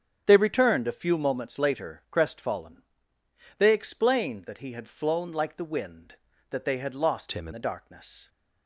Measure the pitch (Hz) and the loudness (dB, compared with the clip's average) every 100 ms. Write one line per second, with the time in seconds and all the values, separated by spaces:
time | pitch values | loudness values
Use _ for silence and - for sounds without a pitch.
0 | _ _ - 202 208 226 254 156 117 - | _ _ 6 8 8 4 4 2 -2 -4
1 | 175 170 143 127 120 - 143 131 90 - | -2 0 0 -2 -6 0 0 0 -8 -14
2 | _ 170 156 - 127 101 82 - _ _ | _ 0 0 -2 -6 -6 -8 -20 _ _
3 | _ _ _ _ - _ 208 214 - - | _ _ _ _ -20 _ 4 4 -2 2
4 | 226 262 165 107 92 104 139 120 113 - | 2 2 -2 -6 -12 -10 -10 -10 -14 -4
5 | 151 165 175 160 151 - 165 151 95 82 | -2 -2 -4 -4 -4 -6 -6 -4 -6 -14
6 | 80 - _ _ _ 131 143 131 135 131 | -20 -20 _ _ _ -6 -4 -4 -6 0
7 | 156 117 - 95 82 113 120 90 _ 85 | 0 0 -6 -8 -8 -6 -6 -6 _ -16
8 | - - - _ _ _ | -10 -10 -12 _ _ _